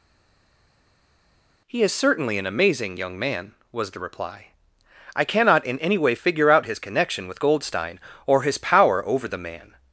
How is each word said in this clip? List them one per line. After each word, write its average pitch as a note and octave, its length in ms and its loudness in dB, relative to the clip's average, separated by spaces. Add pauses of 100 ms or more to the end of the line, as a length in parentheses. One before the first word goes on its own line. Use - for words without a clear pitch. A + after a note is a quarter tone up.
(1700)
"He A#3+ 160 -2
is F#3+ 100 2
certainly C#3+ 460 0
an G2 80 -4
amazing A2+ 500 0
young F#2 220 -8
man," G#2+ 360 -6 (180)
was A2 180 -6
the F#2 100 -14
reply. F2+ 500 -10 (680)
"I D3 100 0
cannot G3+ 400 4
in B2+ 140 -4
any F#3 180 0
way C#3 180 2
figure D3+ 380 2
out D3 160 4
his A2 120 -8
connection G#2+ 480 -4
with F#2 140 -12
Goldstein, G2 600 -2 (260)
or C3+ 180 4
his C#3+ 140 -2
power C#3+ 480 4
over A#2 220 -2
the F#2+ 100 -6
man. E2+ 380 -14 (180)